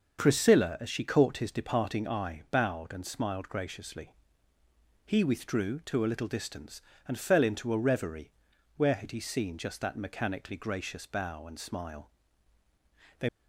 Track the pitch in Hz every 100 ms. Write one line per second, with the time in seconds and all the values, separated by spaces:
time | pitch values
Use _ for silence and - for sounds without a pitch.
0 | _ - 147 143 - 185 87 85 - -
1 | 117 156 131 - 117 - - 123 101 110
2 | 107 113 92 78 - 135 107 82 82 92
3 | 92 - 107 95 95 104 90 - - 82
4 | - _ _ _ _ _ _ _ _ _
5 | - 214 165 120 - 117 98 143 - 135
6 | 110 117 107 113 - 76 73 - _ -
7 | - 120 - 185 113 104 120 110 127 127
8 | 85 78 78 _ _ _ _ - 143 113
9 | 107 117 - - 98 82 98 - 101 -
10 | 95 - 110 92 - 95 110 95 - 90
11 | - 101 90 80 80 80 - 95 85 76
12 | 73 _ _ _ _ _ _ _ _ _
13 | - _ 120 _